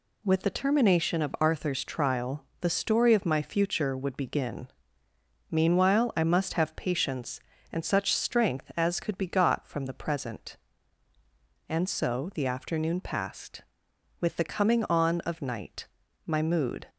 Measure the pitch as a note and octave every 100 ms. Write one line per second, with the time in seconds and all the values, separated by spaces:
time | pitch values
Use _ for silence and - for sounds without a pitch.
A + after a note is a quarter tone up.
0 | _ _ G3+ F#3 G3 - C#4 D4 A3 F3
1 | - E3 D3 - D#3 D#3+ D3+ C3+ - -
2 | C#3 B2+ B2 D3 _ _ F3 - - A3
3 | A#3+ G#3+ E3+ D#3 - G3 G3+ - C#3+ C3
4 | C#3 C3 C3 D3 B2 A2 B2+ _ _ _
5 | _ _ _ _ _ D#3+ E3 F3 F#3 G#3
6 | A#3+ - E3 F3 F#3+ - D#3+ - F3+ F3
7 | - C3 A#2+ - _ _ _ D#3+ - G3+
8 | - - - A#3+ G#3+ B2+ - - E3+ F3
9 | - F#3+ F#3 F#3+ D#3+ - - C#3+ C3+ -
10 | - C#3+ A#2+ G#2+ - - _ _ _ _
11 | _ _ _ _ _ _ - D#3+ F3+ -
12 | C#3+ B2 E3 - C3 B2+ - D#3+ D#3+ F3+
13 | - A#2+ G2 - - - _ _ _ _
14 | _ _ E3+ - E3 - G#3 A#3 - E3+
15 | E3 E3+ - E3 C3 A#2 F2 - - _
16 | _ _ - D#3 D#3 E3+ C3 - -